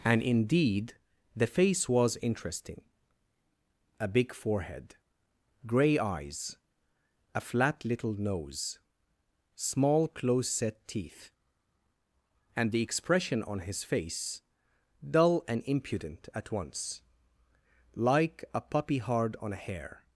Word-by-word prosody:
And 115 0 +5
indeed 115 - +3 0.4
the 115 - +3
face 185 - +4
was 125 -2 +4
interesting: 115 -2 -5 1.2
a 105 - -1
big 125 +5 +2
forehead, 105 -7 -5 0.7
grey 145 +6 +5
eyes, 75 -9 -4 0.8
a - - -1
flat 130 +3 +1
little 115 -1 -2
nose, 95 -9 -4 0.8
small 150 +4 +3
close 125 -4 +1
set 110 -2 -2
teeth, 100 -10 -9 1.3
and 115 -2 +1
the 115 - +2
expression 165 - +1
on 100 -1 -6
his 95 0 -5
face 80 0 -3 0.7
dull 165 +3 +6
and 115 0 -1
impudent 110 - -4
at - - -8
once, - - -5 0.9
like 150 +8 +3
a - - 0
puppy 150 -2 -1
hard 115 -2 -1
on 110 -2 -6
a 95 - -10
hare. - - -10
115 Hz, 110 wpm, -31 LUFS, 105-140 Hz, 1.3 s, dull